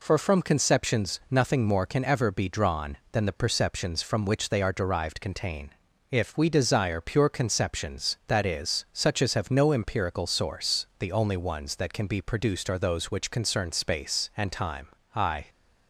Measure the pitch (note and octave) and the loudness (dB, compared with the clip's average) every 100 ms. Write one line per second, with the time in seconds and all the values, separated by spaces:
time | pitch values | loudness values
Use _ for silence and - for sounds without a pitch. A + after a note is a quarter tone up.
0 | - D3+ - F#3+ - D3 - C3+ - A#2+ | 4 2 6 2 4 2 4 2 2 0
1 | G2+ - - C3 B2 C#3+ G#2+ G2 F#2 C3 | -2 -6 0 2 4 2 4 2 2 -2
2 | C3 C#3 A2+ F#2+ F#2+ G#2+ G2+ D#2 D2 C#2+ | 0 2 2 0 -2 2 2 2 -4 -10
3 | _ A2+ G2+ - A#2+ - G2 - F#2 E2+ | _ 0 0 0 -2 2 0 -2 -4 -6
4 | - A2+ G2+ G#2+ - G#2 F#2+ F#2+ F#2 F2+ | -2 0 0 0 0 0 0 0 0 0
5 | D#2+ - G2 F2+ G2 D2+ C#2+ _ _ _ | -2 -6 -6 -6 -6 -6 -10 _ _ _
6 | _ B2 G2+ - D#3+ D3+ B2 B2 F#2 E2 | _ 0 0 0 4 4 4 2 2 -2
7 | - D3 C#3+ - A#2 - F#2+ - D2+ C2+ | 0 2 2 2 -2 0 -2 -4 -8 -6
8 | - - - A2 G2 D2+ D#2 - - - | -6 -6 0 0 2 -2 -4 -6 -6 0
9 | D#3+ - C3 A#2 F#2+ C3 D3 C3+ G2+ A#2 | 0 2 0 0 2 4 4 2 0 -2
10 | F2 G2 F2 - E2 - - - - _ | -2 -2 -2 -2 -2 -4 -4 -4 -6 _
11 | F#2+ G2+ G#2+ F#2 F2 D2+ C#2+ - F2 - | -2 0 2 0 -2 -4 -6 -6 -4 -4
12 | G2+ G2+ - A2 A#2 F2+ - F2+ F#2 E2+ | -2 -2 -2 -2 0 -2 -2 0 0 0
13 | - G2 - B2+ G#2+ A2 F2 - - D#2+ | -2 -4 -4 -2 -2 -2 -2 -4 -2 -4
14 | C2+ - - - G#2+ - F2+ C#2 C#2 _ | -2 -4 -4 -4 -4 -2 -6 -6 -14 _
15 | _ A2 F#2 D2+ - _ _ _ | _ -2 -2 -2 -10 _ _ _